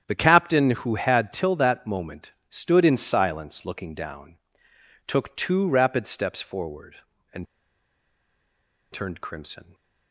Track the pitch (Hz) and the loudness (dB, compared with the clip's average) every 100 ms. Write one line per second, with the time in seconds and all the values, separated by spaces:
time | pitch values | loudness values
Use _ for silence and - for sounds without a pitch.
0 | - 104 165 170 - 156 139 117 123 107 | -6 2 6 6 6 4 4 2 -2 0
1 | - 123 107 - 185 175 127 123 110 95 | 2 2 2 -2 -2 2 0 0 -4 -4
2 | 80 78 - _ _ - - 175 170 127 | -4 -12 -20 _ _ -10 2 4 6 2
3 | - 113 95 78 76 - 92 90 85 78 | 2 2 0 -2 -6 -6 -6 -8 -10 -8
4 | 78 71 71 82 _ _ _ _ _ _ | -10 -10 -18 _ _ _ _ _ _ _
5 | - 139 - - - 185 196 131 127 123 | -2 -2 -2 -8 -2 0 2 4 2 0
6 | 104 - 95 - - 98 82 73 - - | -4 -4 -4 -6 -8 -8 -8 -10 -18 -20
7 | _ _ _ 92 87 _ _ _ _ _ | _ _ _ -14 -14 _ _ _ _ _
8 | _ _ _ _ _ _ _ _ _ - | _ _ _ _ _ _ _ _ _ -8
9 | 98 85 - 80 73 - 87 90 _ _ | -8 -8 -12 -12 -10 -12 -14 _ _ _
10 | _ | _